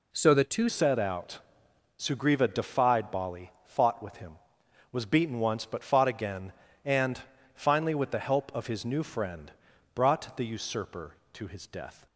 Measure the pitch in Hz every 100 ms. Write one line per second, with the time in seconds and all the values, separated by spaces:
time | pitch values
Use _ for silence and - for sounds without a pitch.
0 | _ - 160 139 139 - 226 - 151 123
1 | 98 90 - - _ _ _ _ _ _
2 | - 127 139 143 120 117 - - 123 120
3 | 101 95 92 87 90 _ _ - 123 -
4 | 101 - 87 80 _ _ _ _ _ 127
5 | 107 156 165 120 110 113 - 110 - 135
6 | 131 113 107 95 92 - _ _ 143 135
7 | 131 127 - _ _ - - 151 160 151
8 | 135 113 135 139 - 120 - 107 120 143
9 | 160 - 95 85 76 - _ _ _ -
10 | 127 156 - - 117 110 - 117 90 90
11 | 78 - _ - 101 - - 90 67 -
12 | _